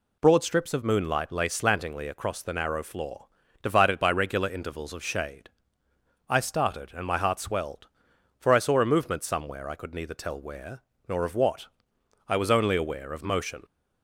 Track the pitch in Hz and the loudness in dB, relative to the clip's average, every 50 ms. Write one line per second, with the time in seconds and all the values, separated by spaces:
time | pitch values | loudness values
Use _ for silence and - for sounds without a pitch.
0 | _ _ _ _ - 156 165 170 - - - 170 170 - - 131 113 113 110 104 | _ _ _ _ 8 8 8 8 4 2 0 0 0 0 -6 -2 2 2 2 2
1 | 90 80 78 76 80 - 90 87 85 85 - - 113 113 107 90 85 80 76 73 | 2 0 0 -2 -2 -2 -2 -2 -2 -2 -2 0 2 2 2 2 -2 -8 -8 -8
2 | 73 71 69 - - 101 85 - - - 87 85 82 80 78 78 78 - - 90 | -8 -8 -8 -6 -6 -6 -6 -6 -8 -6 -4 -2 -2 -2 -2 -4 -6 -8 -6 -6
3 | 78 71 - - - _ _ _ _ _ _ _ - 107 101 104 98 98 95 85 | -6 -6 -8 -14 -18 _ _ _ _ _ _ _ -6 2 6 6 6 6 4 2
4 | - 90 87 92 98 95 - 98 95 98 90 90 85 85 73 76 76 73 87 85 | 2 2 4 2 0 0 0 -2 -2 -2 -4 -6 -8 -8 -8 -8 -10 -10 -10 -8
5 | - - - 101 78 71 69 67 _ - _ _ _ _ _ _ _ _ _ _ | -8 -4 -4 -4 -4 -6 -10 -18 _ -20 _ _ _ _ _ _ _ _ _ _
6 | _ _ _ _ _ - 123 131 - - - 160 139 101 - 78 71 - - 85 | _ _ _ _ _ -2 0 0 0 0 -2 0 0 0 -2 -4 -14 -12 -10 -8
7 | 90 90 87 87 98 95 92 - - - 107 98 82 71 - _ - _ _ _ | -4 -2 -2 2 2 0 0 -2 -4 -4 -2 -2 -4 -4 -10 _ -20 _ _ _
8 | _ _ _ _ _ _ _ _ - 127 127 117 - - 143 135 117 113 139 107 | _ _ _ _ _ _ _ _ 4 4 4 4 4 4 2 4 4 4 2 0
9 | - - 90 80 - - - 80 76 73 69 69 67 71 76 - - 82 80 85 | 0 -2 -6 -6 -2 -4 -4 -4 -4 -6 -10 -10 -8 -10 -10 -10 -12 -10 -8 -8
10 | 82 78 78 - - 85 71 69 69 73 71 65 65 85 127 131 _ _ _ _ | -8 -8 -10 -8 -8 -8 -8 -8 -10 -12 -12 -12 -12 -14 -14 -16 _ _ _ _
11 | _ - 95 87 87 85 87 113 131 110 - - - _ _ _ _ _ _ _ | _ -4 -2 0 0 0 2 2 2 2 2 -2 -18 _ _ _ _ _ _ _
12 | _ _ _ _ _ - 98 98 98 92 113 113 107 104 95 87 80 78 73 67 | _ _ _ _ _ -2 0 0 4 4 4 4 4 4 2 2 0 -2 -4 -8
13 | 67 69 78 80 90 98 98 90 - - - 65 - _ _ _ _ _ _ _ | -8 -10 -10 -8 -4 -2 -2 -2 -2 -4 -12 -12 -18 _ _ _ _ _ _ _